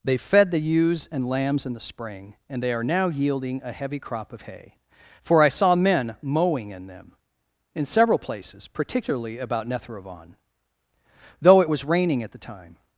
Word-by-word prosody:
They 130 -1 0
fed 200 +7 +4
the 165 - +1
ewes 165 +1 0
and 130 -5 -4
lambs 135 +2 -2
in 130 - -5
the 115 - -12
spring, 105 -3 -12
and 130 -3 -7
they 125 -1 -1
are 115 0 -4
now 185 +8 0
yielding 140 -4 -3
a 125 - -8
heavy 140 +2 -7
crop 115 -6 -10
of - - -15
hay; - - -18 0.4
for 165 -2 +5
I 150 - +7
saw 180 +6 +3
men 175 - +1
mowing 150 -5 -1
in 95 -1 -14
them, 95 -1 -20 0.6
in 145 - -4
several 225 +8 +4
places, - - -11
particularly 120 - -5
about 115 -3 -5
Netheravon, 95 -8 -10 1.1
though 190 +1 +9
it 160 - -3
was 150 -3 -2
raining 165 -5 0
at 105 - -13
the - - -18
time. 90 -7 -17
135 Hz, 180 wpm, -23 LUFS, 115-165 Hz, 1.1 s, though